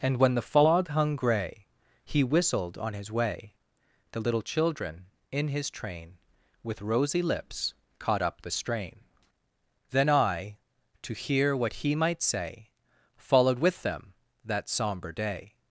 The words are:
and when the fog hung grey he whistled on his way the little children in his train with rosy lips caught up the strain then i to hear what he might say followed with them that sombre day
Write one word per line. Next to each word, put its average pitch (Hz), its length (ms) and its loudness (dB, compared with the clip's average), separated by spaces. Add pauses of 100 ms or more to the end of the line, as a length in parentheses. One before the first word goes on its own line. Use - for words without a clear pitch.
and 131 160 0
when 127 160 6
the 120 80 2
fog 160 480 4
hung 151 260 0
grey 113 520 -2 (360)
he 143 200 2
whistled 123 540 0
on 110 160 -6
his 101 180 -10
way 107 420 -2 (580)
the - 80 -6
little 113 220 0
children 104 640 -4 (260)
in 147 180 -2
his 143 200 -4
train 90 480 -10 (460)
with 113 180 -6
rosy 127 400 0
lips - 520 -4 (260)
caught 104 220 0
up 87 200 -2
the 87 100 -10
strain 101 500 -6 (920)
then 139 180 2
i 104 480 2 (460)
to - 100 -8
hear 139 420 0
what 120 180 -2
he 147 220 -2
might 165 280 0
say 95 460 -4 (460)
followed 127 440 4
with 175 240 0
them 92 300 -6 (300)
that 107 260 -4
sombre 92 440 -4
day 101 400 -6 (160)